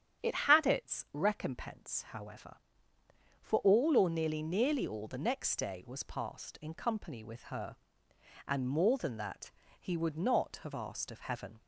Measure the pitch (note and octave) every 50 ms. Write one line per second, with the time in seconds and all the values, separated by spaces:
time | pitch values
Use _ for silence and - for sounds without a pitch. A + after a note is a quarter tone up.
0 | _ _ _ _ - A3 - - - - D4 D#4+ - C4 D3 - _ - - -
1 | - _ - D3 E3 G#3 G#3 - - D3 B2+ - - - G2 - - - - -
2 | - - - G#2+ G#2 G#2 G2+ G2+ - - - - _ _ _ _ _ _ _ _
3 | _ _ _ _ _ _ _ _ - - - - - G3+ G3 A#3 C4+ E4 D4+ A#3
4 | F#3+ E3+ E3 E3 D#3+ D#3 D#3 D#3 D#3 D#3+ E3+ G3+ A#3+ D4 D4+ C#4 F#3+ C3+ G#2 G#2+
5 | G#2 A2 - B2+ D#3 A3 - _ - - - - B2+ G2+ F#2+ F#2 F#2 - C3 C#3+
6 | - - - C#3 A#2 - - - - - - - - D#3 D#3+ - - A#3+ A3 G#3
7 | - - C3+ A2+ A2 A2+ A2+ - - - C#3 A#2 G#2 F2+ - _ _ _ _ _
8 | _ _ _ _ _ - - - - - C#3+ C#3 B2+ B2+ C#3 D3+ F3+ G#3+ C4+ B3+
9 | - C#3 A#2 G#2+ G#2 G2+ - - - - _ _ _ - - _ - - F3 E3
10 | E3 E3 C#3+ D3+ F3+ A#3+ B3 E3+ - - - - - D3+ - B2+ A2 G#2+ G#2 -
11 | - - A#2 - - - B2 - - - G#2 A2 _